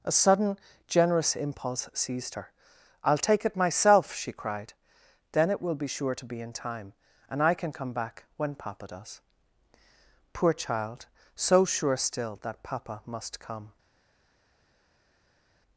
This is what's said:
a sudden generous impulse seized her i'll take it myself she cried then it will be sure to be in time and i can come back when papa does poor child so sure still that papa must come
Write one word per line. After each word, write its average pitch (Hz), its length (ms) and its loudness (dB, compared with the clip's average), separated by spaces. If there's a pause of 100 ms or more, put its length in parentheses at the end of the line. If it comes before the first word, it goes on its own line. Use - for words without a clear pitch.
a 175 80 -2
sudden 196 460 4 (300)
generous 170 480 4
impulse 135 580 -6
seized - 420 -6
her - 200 -10 (500)
i'll 147 140 4
take 214 280 2
it 214 120 -2
myself 185 560 6
she - 180 -8
cried 104 420 -8 (600)
then 165 180 4
it 202 100 -2
will 170 140 -2
be 143 120 -4
sure 131 280 -2
to 123 120 -8
be 117 140 -10
in 117 140 -10
time 113 400 -8 (360)
and 143 140 0
i 170 120 6
can 160 180 -4
come 127 200 -6
back 117 320 -6 (120)
when 147 180 -4
papa 101 320 -10
does 95 360 -14 (1120)
poor 170 200 4
child 113 540 -4 (300)
so 185 280 6
sure 139 320 0
still 113 460 -4
that - 220 -8
papa 110 400 -8
must 117 340 -10
come 107 340 -12 (2000)